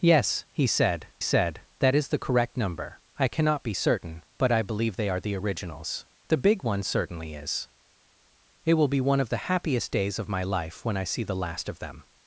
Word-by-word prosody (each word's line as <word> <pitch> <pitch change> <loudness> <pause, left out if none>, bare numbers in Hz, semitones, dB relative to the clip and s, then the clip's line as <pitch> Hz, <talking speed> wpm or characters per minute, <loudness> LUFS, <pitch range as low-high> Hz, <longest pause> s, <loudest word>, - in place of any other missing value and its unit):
"Yes," 165 -5 +5
he - - +2
said - - +2
said, - - +2 0.2
"that 130 +1 +5
is 150 -2 +2
the - - +1
correct 125 +1 +1
number. 95 -8 -4 0.2
I - - +4
cannot 155 -3 +1
be 110 -4 -3
certain, 85 -3 0
but 130 -2 +3
I 115 -1 +5
believe 110 -1 -2
they 105 -3 0
are 90 -1 0
the 100 +1 -3
originals. 90 -5 -4 0.2
The 160 - +4
big 200 -1 +4
one 100 -5 0
certainly 80 -3 -2
is. 75 -1 -3 0.9
It 165 0 +5
will 155 -2 +5
be 140 0 +1
one 140 +1 +3
of 130 -5 0
the - - -2
happiest 165 -9 0
days 100 0 0
of - - -5
my 95 -2 -1
life 90 -2 -4
when 110 -3 0
I 95 0 -2
see 115 - -1
the 100 -3 -3
last 85 -3 -4
of - - -7
them." - - -11
110 Hz, 210 wpm, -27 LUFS, 95-135 Hz, 0.9 s, Yes